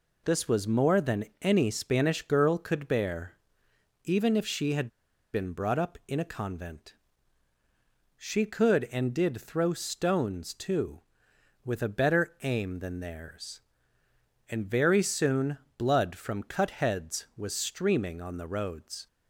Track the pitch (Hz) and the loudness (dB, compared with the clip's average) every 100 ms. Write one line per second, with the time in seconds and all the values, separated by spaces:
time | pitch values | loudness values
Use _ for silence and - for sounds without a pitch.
0 | _ _ - 165 - 110 98 113 143 196 | _ _ -2 0 2 0 2 2 4 4
1 | 135 104 107 _ 185 202 113 - - 127 | 2 -2 -4 _ 2 4 4 -2 -2 2
2 | 147 160 - 143 147 135 - 156 143 123 | 2 0 0 4 4 2 -2 -4 0 0
3 | 98 85 87 _ _ _ _ _ _ _ | 0 -4 -8 _ _ _ _ _ _ _
4 | - 190 226 214 214 - 147 147 123 _ | -2 2 2 2 0 -4 -2 -2 -4 _
5 | _ _ _ 107 92 85 101 131 175 - | _ _ _ -4 -4 -2 0 0 -2 -6
6 | - 139 165 - 98 87 87 78 - _ | -6 -6 -4 -6 -6 -6 -10 -12 -20 _
7 | _ _ _ _ _ _ _ _ _ _ | _ _ _ _ _ _ _ _ _ _
8 | _ _ - 208 208 - 226 175 120 123 | _ _ -2 0 0 2 4 4 2 -2
9 | 127 127 175 117 - 160 170 170 - - | 0 0 0 -2 -6 0 0 0 -6 -2
10 | 175 185 113 90 85 - - 180 87 73 | 0 2 0 -4 -10 -10 -2 -2 -2 -8
11 | _ _ _ _ _ _ 123 117 117 101 | _ _ _ _ _ _ -6 -2 -2 2
12 | 135 170 165 _ - 120 98 90 92 90 | 2 4 0 _ -2 -2 -2 -4 -6 -6
13 | 87 80 80 - - - _ _ _ _ | -8 -10 -14 -14 -16 -16 _ _ _ _
14 | _ _ _ _ - 113 95 120 156 196 | _ _ _ _ -6 -6 0 2 6 4
15 | 185 - 151 131 139 143 _ - 120 143 | 2 2 2 2 0 -4 _ -2 2 4
16 | 92 87 - 104 - - 196 - 131 95 | 2 -4 -6 -6 -4 -2 -2 0 0 0
17 | 80 - - - 101 - - - 185 170 | -4 -10 -10 -10 -6 -4 -6 -2 0 2
18 | 92 82 90 87 82 101 98 80 - - | 0 -6 -8 -8 -4 -4 -4 -6 -12 -16
19 | - _ | -16 _